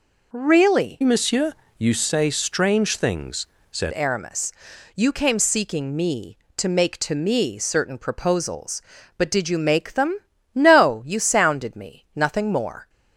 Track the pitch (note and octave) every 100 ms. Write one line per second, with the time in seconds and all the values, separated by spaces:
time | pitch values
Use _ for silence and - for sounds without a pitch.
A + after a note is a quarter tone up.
0 | _ _ _ A#3+ C#4 E4 G4 E4 A#2+ -
1 | C4 A#3+ - A#3+ D4+ - _ _ A2+ A2+
2 | - D#3 D3+ C#3 - - F#3+ G#3+ G#3+ -
3 | C3+ E2 C2+ C2 - _ _ - E2 -
4 | C#3+ A#2+ E2 - - _ - - - -
5 | B3+ - C#4 A3 - A3 G3+ D#3+ C3+ D3
6 | F3 B2+ F2 - _ - F#3+ F3+ F3 -
7 | - D3 F3 B3 D3+ G#2 - D#3+ - B2+
8 | - - F3+ F3+ D#3 D#2 - - _ -
9 | - - D#3 G3 E3 E3+ D3+ D#3 - -
10 | D4 G4+ _ _ _ B3+ D#4 D#4+ D#3+ A2+
11 | C3 G#3+ - A3 E3+ C#3+ A#2+ G#2 G2 -
12 | _ D3 D3 G#3 G#3+ D#3+ G2+ - - _
13 | _